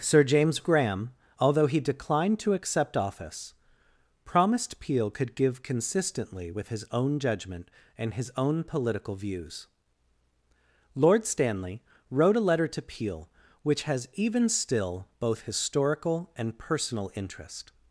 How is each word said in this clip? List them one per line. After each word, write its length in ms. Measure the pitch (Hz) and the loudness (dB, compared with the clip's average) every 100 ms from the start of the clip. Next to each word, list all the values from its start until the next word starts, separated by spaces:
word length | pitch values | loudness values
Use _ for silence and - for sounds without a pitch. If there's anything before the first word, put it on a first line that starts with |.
Sir 220 | - 156 | 6 6
James 360 | 135 147 156 147 | 6 4 4 0
Graham, 520 | - 156 117 95 117 - _ - | 2 4 4 -2 -6 -12 _ 0
although 300 | 135 147 151 | 2 4 2
he 120 | 151 | 2
declined 600 | 131 135 - 151 185 214 | -2 -4 -2 0 0 0
to 160 | 214 | 0
accept 420 | 190 - 170 143 131 | -2 0 -2 0 -2
office, 560 | 98 - 80 - - _ _ _ _ _ _ _ | -4 -6 -14 -12 -16 _ _ _ _ _ _ _
promised 540 | - 175 190 233 - - | 0 2 4 2 -4 -10
Peel 320 | - 131 107 | -2 0 0
could 260 | - 127 - | -2 -4 2
give 260 | 131 127 | 0 0
consistently 880 | - 123 - 190 180 - 107 95 87 | -4 -4 -2 -4 -2 -6 -8 -8 -8
with 220 | 95 - | -8 -6
his 160 | 110 101 | -8 -4
own 260 | 117 135 147 | 0 0 0
judgment 520 | 127 104 92 90 87 - _ - | 0 -2 -4 -10 -12 -20 _ -8
and 160 | 113 | -6
his 180 | 123 120 - | -4 -6 -2
own 260 | 135 160 | 0 0
political 520 | 165 160 117 104 - | -2 -2 -2 -2 -6
views. 500 | 95 101 92 85 - - _ _ _ _ _ _ _ _ _ _ _ _ | -8 -6 -6 -8 -14 -18 _ _ _ _ _ _ _ _ _ _ _ _
Lord 320 | 131 156 220 | 4 6 6
Stanley 560 | - - 127 98 90 104 _ _ _ | 2 0 0 0 -4 -8 _ _ _
wrote 260 | 127 170 208 | 4 4 4
a 40 | |
letter 260 | 196 165 160 | 4 2 2
to 140 | - | -4
Peel 500 | - - 107 80 80 _ _ _ | -10 -6 -6 -6 -12 _ _ _
which 200 | 147 143 | -2 0
has 240 | 151 135 127 | 0 -4 -4
even 360 | - 220 240 233 | -4 0 2 2
still 580 | - - 117 92 90 95 _ | 0 0 0 0 -6 -12 _
both 240 | 117 110 | -2 -2
historical 880 | - 104 - 147 139 151 170 165 175 - | -4 -4 -2 0 0 0 -2 -2 -4 -6
and 220 | 113 - | -6 -6
personal 520 | - 151 - 110 98 | -4 -2 -2 -4 -4
interest. 560 | - 95 - 73 - - _ _ | -6 -8 -10 -14 -16 -18 _ _